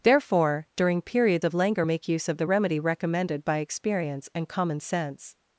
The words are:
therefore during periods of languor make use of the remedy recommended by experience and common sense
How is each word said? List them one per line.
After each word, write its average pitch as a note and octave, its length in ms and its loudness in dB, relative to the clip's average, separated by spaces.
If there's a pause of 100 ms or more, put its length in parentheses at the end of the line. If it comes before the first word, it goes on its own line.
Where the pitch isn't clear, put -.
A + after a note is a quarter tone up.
therefore E3+ 720 4
during F3+ 260 2
periods G3+ 440 2
of E3 100 0
languor F#3 320 0
make E3 240 -2
use E3 220 -2
of D#3 80 -2
the D#3+ 100 -2
remedy F#3 340 0
recommended E3 680 -2
by D#3 140 0
experience D#3 760 -4
and E3 140 -6
common E3 320 -2
sense - 560 -8 (220)